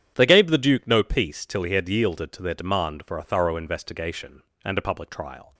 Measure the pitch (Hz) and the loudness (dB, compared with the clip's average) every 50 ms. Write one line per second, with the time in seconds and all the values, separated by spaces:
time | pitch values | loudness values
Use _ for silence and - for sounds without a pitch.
0 | _ _ _ - 127 127 175 202 202 165 160 143 123 143 135 120 _ 113 117 110 | _ _ _ 2 6 8 8 8 8 6 2 2 4 2 2 2 _ 2 2 2
1 | 101 _ - 139 101 73 - - - - - 101 90 87 98 95 87 87 101 113 | 2 _ -2 -2 -2 -4 -6 -14 -14 -8 -6 -4 -2 0 -2 -2 0 0 0 0
2 | 117 98 82 78 82 - - - - 87 82 - 85 92 98 95 85 78 76 73 | 0 0 0 -4 -8 -10 -8 -8 -6 -6 -6 -4 -4 -2 -2 0 -2 -2 -6 -10
3 | - - 85 78 76 _ 104 92 87 85 80 82 80 78 85 80 - - 82 - | -10 -10 -10 -10 -6 _ 0 0 0 0 0 -4 -4 -6 -6 -8 -8 -12 -10 -8
4 | 82 85 85 - - 71 71 67 _ _ _ _ _ 98 95 98 - 98 90 80 | -6 -6 -6 -8 -12 -14 -18 -20 _ _ _ _ _ -4 -4 -2 -2 -4 -6 -6
5 | 82 _ - - 78 69 65 - - - _ | -8 _ -10 -10 -10 -10 -12 -16 -20 -20 _